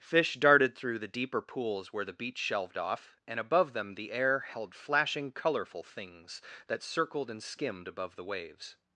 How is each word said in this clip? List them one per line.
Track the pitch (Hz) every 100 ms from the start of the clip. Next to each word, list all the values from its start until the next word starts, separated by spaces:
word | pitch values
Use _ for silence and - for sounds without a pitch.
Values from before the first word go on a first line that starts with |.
Fish | - 165 160
darted | 127 143 143 131
through | - 127 113
the | 104
deeper | 123 127 120
pools | - 135 117 98 95
where | 107
the | 98
beach | 87 120 -
shelved | - 107 92
off, | 90 87 95 - _ -
and | 113
above | 113 165 156
them | 120 101
the | 98 107
air | 120 131 135
held | - 117 101
flashing | - - 143 147 151 139
colorful | - 160 131 90 87
things | - - 95 87 85 - - -
that | - 113
circled | - - 160 151 123
and | 110
skimmed | - - 139 95 90
above | 90 92
the | -
waves. | 92 95 82 76 - - _